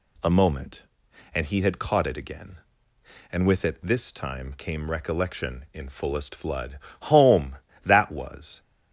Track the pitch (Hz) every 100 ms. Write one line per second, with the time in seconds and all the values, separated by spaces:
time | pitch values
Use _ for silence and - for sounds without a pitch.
0 | _ _ 85 90 92 67 - - _ _
1 | _ _ - - 76 101 95 85 - 104
2 | 76 71 - - - 95 _ _ _ _
3 | _ - - 87 92 92 82 69 90 123
4 | - - 67 65 65 67 - 78 78 80
5 | 78 82 90 - 69 64 - 71 69 -
6 | 71 71 - - 80 67 62 71 - -
7 | - 151 135 95 69 67 _ _ 90 101
8 | - 73 64 - - - _ _ _